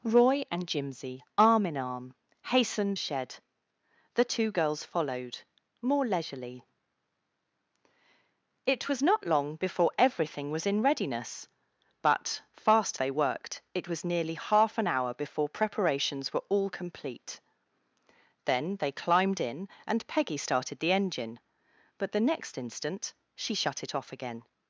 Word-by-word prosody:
Roy 245 Hz, +4 st, +6 dB
and 175 Hz, +1 st, -3 dB
Jimsy, 135 Hz, -4 st, -5 dB
arm 220 Hz, 0 st, +8 dB
in 155 Hz, -5 st, -4 dB
arm, 125 Hz, 0 st, -6 dB, 0.3 s
hastened 210 Hz, -5 st, +2 dB
shed. 135 Hz, -7 st, -3 dB, 0.8 s
The 240 Hz, -, +5 dB
two 225 Hz, -2 st, 0 dB
girls 155 Hz, -5 st, 0 dB
followed 130 Hz, -7 st, -3 dB, 0.4 s
more 275 Hz, +3 st, +2 dB
leisurely. 135 Hz, -, -4 dB, 2.0 s
It 265 Hz, 0 st, +1 dB
was 275 Hz, -2 st, 0 dB
not 390 Hz, +9 st, +4 dB
long 150 Hz, -1 st, +2 dB
before 175 Hz, 0 st, +1 dB
everything 155 Hz, -, +2 dB
was 160 Hz, +5 st, -2 dB
in 205 Hz, +1 st, +2 dB
readiness, 275 Hz, +5 st, 0 dB, 0.5 s
but -, -, +2 dB
fast 220 Hz, -1 st, +3 dB
they 130 Hz, +1 st, 0 dB
worked 145 Hz, +1 st, -2 dB
it 180 Hz, -1 st, -4 dB
was 170 Hz, 0 st, -4 dB
nearly 170 Hz, -2 st, -1 dB
half 215 Hz, +7 st, +3 dB
an 220 Hz, -4 st, +1 dB
hour 125 Hz, -6 st, 0 dB
before 145 Hz, +1 st, -2 dB
preparations 145 Hz, -9 st, 0 dB
were -, -, 0 dB
all 195 Hz, 0 st, +2 dB
complete. 175 Hz, -9 st, -9 dB, 1.0 s
Then 160 Hz, +11 st, 0 dB
they 145 Hz, -6 st, -1 dB
climbed 185 Hz, +5 st, +3 dB
in 160 Hz, +12 st, -4 dB, 0.2 s
and 220 Hz, +1 st, -1 dB
Peggy 295 Hz, -, 0 dB
started 130 Hz, -2 st, -2 dB
the 165 Hz, +3 st, +4 dB
engine. 130 Hz, -, -1 dB, 0.6 s
But 195 Hz, 0 st, -4 dB
the 210 Hz, -, +2 dB
next 285 Hz, -, 0 dB
instant 120 Hz, -4 st, -5 dB, 0.2 s
she -, -, -3 dB
shut -, -, 0 dB
it -, -, -7 dB
off -, -, -5 dB
again. 120 Hz, -2 st, -8 dB
170 Hz, 135 wpm, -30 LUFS, 140-215 Hz, 2.0 s, arm